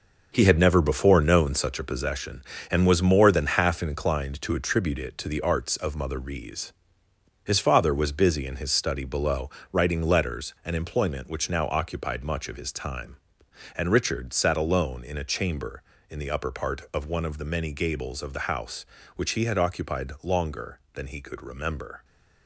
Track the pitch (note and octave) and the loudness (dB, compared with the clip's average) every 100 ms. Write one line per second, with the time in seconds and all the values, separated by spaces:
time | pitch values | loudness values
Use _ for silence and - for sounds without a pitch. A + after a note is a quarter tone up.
0 | _ _ _ - G2 E2+ F2+ F2 C#2+ - | _ _ _ 6 6 8 8 6 4 4
1 | G2 F2+ D#2 F2 D2 C#2 C2 - - C2 | 6 8 8 4 4 -2 -4 -6 -6 -4
2 | C#2 C#2 - B1+ - - - F2 F2+ E2+ | -4 -6 -8 -14 -14 -16 -2 4 6 6
3 | F#2 F#2+ G#2+ F2 D2 - F2 E2 D#2+ D2 | 6 8 8 6 2 2 2 2 -4 -2
4 | F2+ D2+ C#2 C2+ - C#2+ - A#2 F2 C#2+ | 0 0 -2 -6 -4 -4 0 0 0 -4
5 | B1+ - - D2+ E2 D2+ C2 - E2 D2+ | -6 -8 -6 -2 0 0 -2 -4 -4 -4
6 | C2+ C2 C2 C2+ G#1+ - - _ _ _ | -4 -6 -6 -10 -10 -12 -14 _ _ _
7 | _ _ _ _ - G2+ - C#3+ D#2+ C#2+ | _ _ _ _ -2 0 4 4 4 2
8 | D2+ C#2+ F#2+ D2+ C2 C2 C#2 - - C2+ | 0 4 4 4 -6 -8 -2 -2 -2 -6
9 | C2 C#2+ D2 C2+ C2 - - F2+ F2 E2 | -4 -2 -2 -2 -4 -12 -4 0 2 2
10 | E2 F2 B1 A#1 - - E2+ E2 E2 B2 | 2 2 2 -6 -12 -12 -6 -4 -2 0
11 | G2 C#2 B1+ D#2+ - E2+ D2+ D#2 D#2 D2 | 0 -2 -8 -6 -2 -2 0 -2 -4 -6
12 | C2+ B1 C#2+ C#2+ - A1 - - - B1+ | -6 -6 -4 -4 -6 -10 -10 -8 -8 -8
13 | A1+ B1+ _ _ _ - - - E2+ A2+ | -10 -18 _ _ _ -20 -12 -4 4 4
14 | - B1 B1 - F2 D#2 D#2+ F2+ D2+ B1 | 2 -6 -6 -2 0 0 2 2 0 -6
15 | A#1+ D2 C#2 - F#2 D2+ A#1 - _ _ | -8 -10 -6 -4 -2 -4 -6 -12 _ _
16 | _ D2+ C#2+ D2+ C2+ - C2+ C#2 - D2+ | _ -10 -4 -4 -4 -4 -4 -4 -6 -6
17 | D2 E2+ E2 D2+ D2+ E2+ D#2+ C#2+ E2+ D2 | -2 -2 -2 -4 -4 -2 -4 -2 -2 -2
18 | B1+ B1+ C#2+ C#2 - C2+ A1 - - - | -6 -8 -8 -6 -4 -4 -6 -12 -16 -20
19 | - - F2+ - A2+ G2 F2 - D2+ C2+ | -18 -6 -4 -2 0 2 0 -2 -6 -6
20 | C#2 C#2 E2+ F2+ D#2+ A#1 A#1 - _ C2+ | -6 -10 -2 0 0 -6 -12 -16 _ -12
21 | C2+ C#2+ B1+ B1+ B1+ B1 D#2+ D2 A#1 - | -10 -12 -12 -12 -12 -6 -6 -6 -10 -14
22 | _ _ _ _ | _ _ _ _